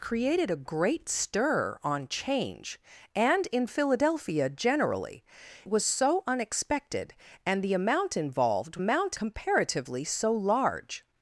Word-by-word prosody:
created 275 +9 0
a - - -1
great 170 - -1
stir - - 0
on 145 -2 -2
'change 270 - -4 0.3
and 370 +1 +4
in 245 0 +1
Philadelphia 275 - +1
generally. 240 - 0 0.4
Was 215 -1 +2
so 290 - +3
unexpected, 285 - -2 0.3
and 195 +1 +1
the 195 0 +1
amount 235 - +1
involved 140 +1 0
amount 240 - 0
comparatively 190 - -1
so 220 +8 0
large. 220 +4 0
230 Hz, 110 wpm, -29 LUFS, -, 0.4 s, and